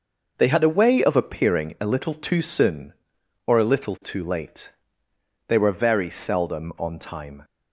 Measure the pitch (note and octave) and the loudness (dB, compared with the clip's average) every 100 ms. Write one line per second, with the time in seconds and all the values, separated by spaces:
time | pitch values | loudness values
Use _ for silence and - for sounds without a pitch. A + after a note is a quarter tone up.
0 | _ _ _ _ B2+ D3 D#3 E3 A#3 B3+ | _ _ _ _ 2 4 2 4 4 4
1 | - C3+ - - A#2+ E2+ D#2 - G#2 C3 | 4 2 -2 0 0 2 -2 -6 -4 -2
2 | - D3+ - F3 - - A#2 D2+ C#2+ _ | -4 -8 -2 -2 0 2 2 0 -14 _
3 | _ _ _ _ - A#2 A2 C3 - F#2 | _ _ _ _ 0 2 2 0 -2 -8
4 | - G2 E2+ F2 D2 - - _ _ _ | -8 -8 -4 -6 -6 -12 -14 _ _ _
5 | _ _ _ _ - A2+ G#2 F2+ A#2 G#2+ | _ _ _ _ 0 2 2 2 0 0
6 | F2 - - F#2+ E2+ D#2+ E2 - E2+ E2 | 0 -2 0 0 -2 -4 -8 -8 -8 -8
7 | - D#2 D2 C#2+ D2+ _ _ | -10 -12 -12 -16 -20 _ _